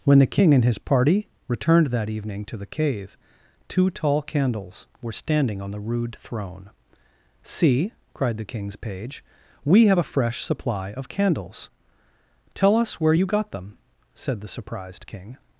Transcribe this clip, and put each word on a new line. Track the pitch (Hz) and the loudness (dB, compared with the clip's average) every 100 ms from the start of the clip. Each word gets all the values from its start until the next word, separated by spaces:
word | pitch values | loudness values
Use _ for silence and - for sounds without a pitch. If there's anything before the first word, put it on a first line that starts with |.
When | - 139 | 8 6
the | 131 | 6
king | - 190 | 4 6
and | 139 | 6
his | 120 - | 4 0
party | - 131 127 196 - _ - | 0 2 4 2 -2 _ -6
returned | 120 - 165 147 | -4 4 4 4
that | 120 107 | 0 -4
evening | 110 107 98 | -6 -6 -8
to | 104 107 | -8 -10
the | |
cave, | 101 - 156 107 98 _ _ _ _ _ _ | -10 -4 -2 -4 -10 _ _ _ _ _ _
two | - 185 | 0 0
tall | - 151 143 | 0 0 0
candles | - 147 135 110 92 - - _ | -2 -2 0 -2 -8 -16 -20 _
were | 117 | -8
standing | - - 151 127 98 | -8 -2 0 0 -2
on | 98 | -6
the | 104 | -6
rude | 104 120 120 - | -4 -4 -4 -8
throne. | - 113 95 87 95 _ _ _ _ _ _ _ | -8 -6 -6 -10 -16 _ _ _ _ _ _ _
"See," | - - 160 123 202 _ _ | -10 0 2 2 -2 _ _
cried | - 127 110 | -4 -2 -2
the | 107 | -8
king's | 113 101 | -8 -8
page, | - 110 95 117 - _ _ _ _ | -8 -8 -8 -10 -12 _ _ _ _
"we | 139 202 | 2 4
have | 214 185 | 6 4
a | 156 | 0
fresh | - 117 - | 0 -2 -4
supply | - 147 131 101 95 | -6 -4 -2 -4 -6
of | 120 131 | -10 -8
candles." | - 202 127 90 - - _ _ _ _ _ _ _ _ | 0 0 0 -4 -14 -18 _ _ _ _ _ _ _ _
"Tell | - 196 220 | 2 4 4
us | 233 - | 0 0
where | 156 | 2
you | 165 | 4
got | 185 208 208 | 2 0 -2
them," | 95 98 - _ _ _ | -8 -12 -18 _ _ _
said | - - 110 | -10 -6 -6
the | 104 | -6
surprised | - - 107 95 95 - | -10 -8 -10 -10 -14 -12
king. | 95 95 131 _ | -12 -12 -18 _